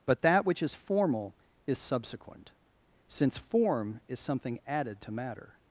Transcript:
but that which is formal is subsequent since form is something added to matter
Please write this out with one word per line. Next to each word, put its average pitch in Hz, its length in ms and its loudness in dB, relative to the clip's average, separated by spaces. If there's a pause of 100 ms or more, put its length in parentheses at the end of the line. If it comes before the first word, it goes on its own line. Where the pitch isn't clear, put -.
but 131 160 2
that 175 240 6
which 175 180 2
is 151 100 -2
formal 143 640 0 (320)
is 135 100 0
subsequent - 720 -6 (560)
since - 300 0
form 123 720 0
is 127 120 -6
something 127 460 -4
added 127 360 -4
to - 100 -12
matter 117 460 -10 (120)